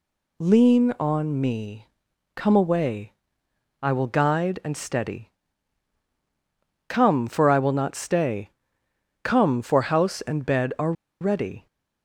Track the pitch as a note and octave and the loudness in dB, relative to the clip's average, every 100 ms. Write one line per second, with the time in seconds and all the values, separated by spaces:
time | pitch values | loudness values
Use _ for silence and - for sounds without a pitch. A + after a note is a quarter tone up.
0 | _ _ _ _ E3+ A3 B3 B3 A#3+ - | _ _ _ _ 4 6 6 6 2 0
1 | D3+ D3+ D#3 C#3 C3 A2+ G#2+ G#2+ _ _ | -2 -2 -2 -2 -2 -4 -8 -14 _ _
2 | _ _ _ - G#3 G#3 F3 E3+ D3 G#2+ | _ _ _ -4 2 4 4 0 0 -4
3 | G#2 _ _ _ _ _ _ _ C#3 C3 | -10 _ _ _ _ _ _ _ -4 -2
4 | B2+ D3 D3 D#3 F3+ F#3 D3+ D3 - B2+ | -2 0 0 0 -2 -4 -8 -8 -4 -4
5 | G#2+ F#2+ A2 _ _ _ _ _ _ _ | -4 -10 -14 _ _ _ _ _ _ _
6 | _ _ _ _ _ _ _ _ _ A#3 | _ _ _ _ _ _ _ _ _ 2
7 | A#3+ C#3+ A#2 - D3 C#3 C3+ C#3 C3+ - | 2 2 -2 2 4 4 2 -2 -4 -8
8 | - F3 D3 G#2 G#2 _ _ _ _ _ | -4 -2 -2 -4 -10 _ _ _ _ _
9 | _ _ - B3 F#3 B2 - C#3 - D#3+ | _ _ -2 2 2 0 2 0 2 0
10 | F#3 - - D3+ C3+ C3+ C3 - D#3 E3 | 0 -4 -6 -6 -2 -2 -2 -4 -4 -4
11 | _ _ F#3+ G3+ G2 G#2 _ _ _ _ | _ _ -4 -4 -6 -10 _ _ _ _